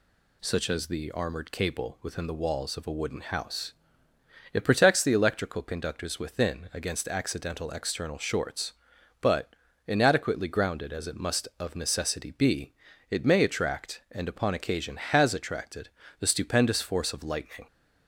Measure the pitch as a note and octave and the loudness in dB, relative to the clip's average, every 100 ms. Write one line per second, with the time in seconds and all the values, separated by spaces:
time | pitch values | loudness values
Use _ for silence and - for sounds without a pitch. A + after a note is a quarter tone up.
0 | _ _ _ _ - F2+ - E2+ D#2+ E2 | _ _ _ _ -2 0 0 -2 -2 -4
1 | D2+ - E2+ D#2+ D#2 - F#2 - B1 - | -4 -4 -4 -4 -8 -2 -2 -2 -8 -8
2 | E2+ - E2 D#2+ E2 C#2+ D#2 - - D#2 | -10 -6 -6 -2 -2 -2 -4 -8 -6 -4
3 | D#2 D2 - E2+ - - - _ _ _ | -4 -6 -4 -4 -4 -10 -10 _ _ _
4 | _ _ _ - - - - B2+ F#3 - | _ _ _ -20 -4 0 4 8 8 6
5 | C#3+ A2 G#2+ - G2 - - E2+ E2 - | 4 6 4 2 -6 -6 -6 -4 -4 -6
6 | F2 - D2+ - G#2+ C2 F2 F2+ F2 E2 | -8 -6 -6 0 0 0 -10 -8 -4 -4
7 | - F#2 - F2+ E2+ E2+ D#2 E2 - - | -4 -4 -4 -6 -6 -6 -8 -6 -6 -6
8 | E2 D2 - G2+ - - - _ _ _ | -6 -6 0 0 0 -6 -8 _ _ _
9 | _ _ A#2+ D#2 - _ _ _ - G#2 | _ _ 2 2 -2 _ _ _ -2 4
10 | B2+ D3 - E2 F2+ G#2 G2 D#2+ D2 D#2 | 6 6 2 -2 0 2 2 0 -6 -6
11 | D#2+ D2+ F2 - - _ F2 E2+ E2 - | -8 -4 -2 -2 -6 _ -8 -4 -2 0
12 | E2+ - - - C3+ D2 C2+ _ - - | -2 -4 -8 2 2 2 -4 _ -20 -20
13 | _ G2 C#3 F#3+ C3 - D#2 C#2 - - | _ 0 4 6 4 2 -2 -2 -8 -16
14 | _ - F2 - G#2+ F2 - F2 - D2 | _ -6 -6 -2 -2 0 -2 -2 -2 -8
15 | - D3 C#3+ G2+ - D2 - D2 - _ | 2 4 4 2 -4 -8 -8 -14 -14 _
16 | - _ - - - A#2+ A#2+ A2 - F#2 | -20 _ 0 0 4 4 4 2 0 -2
17 | D#2+ D2+ D2+ D2+ - - - _ _ _ | -2 -6 -6 -6 -6 -16 -18 _ _ _